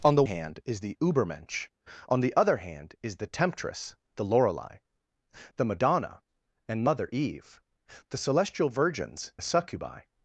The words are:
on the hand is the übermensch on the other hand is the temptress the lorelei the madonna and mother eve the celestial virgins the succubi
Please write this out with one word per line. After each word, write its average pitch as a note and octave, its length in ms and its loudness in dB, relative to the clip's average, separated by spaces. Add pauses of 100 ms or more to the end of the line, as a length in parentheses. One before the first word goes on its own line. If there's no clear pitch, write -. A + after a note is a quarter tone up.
on D3 120 8
the C#3+ 80 8
hand E2+ 420 -2
is A2 160 -4
the G#2 220 -6
übermensch G2+ 680 -2 (400)
on B2+ 120 4
the B2+ 160 2
other F#3+ 220 6
hand D#2+ 440 -14
is G#2+ 140 -8
the - 100 -8
temptress - 680 -4 (180)
the A2 100 -4
lorelei G2+ 540 2 (800)
the B2+ 100 0
madonna A#2 560 0 (460)
and A2+ 160 -2
mother C3+ 280 0
eve B2 480 -6 (500)
the C3 80 -6
celestial D#3 520 0
virgins A2 640 -2
the - 60 -16
succubi G2 640 -4 (180)